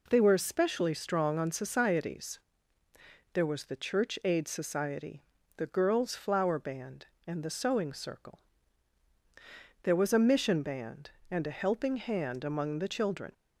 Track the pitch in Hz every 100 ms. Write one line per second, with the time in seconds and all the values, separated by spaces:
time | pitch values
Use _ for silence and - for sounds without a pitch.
0 | - 247 208 190 - - 339 - 170 151
1 | - 170 151 156 165 - 208 254 240 170
2 | 95 - - - _ _ _ _ _ _
3 | - - _ 180 160 147 - 139 - 196
4 | 240 - 190 170 151 - 156 147 147 143
5 | 156 - _ _ _ - 156 185 185 226
6 | 247 - - 196 185 156 139 135 131 135
7 | - _ - 170 156 - 254 254 156 131
8 | - - - - _ _ _ _ _ _
9 | _ _ _ - - - - _ - 170
10 | 202 226 233 269 - 165 143 135 113 -
11 | 147 - - 180 151 139 190 226 269 262
12 | 226 208 139 127 147 151 147 151 196 -
13 | 202 180 113 _ _ _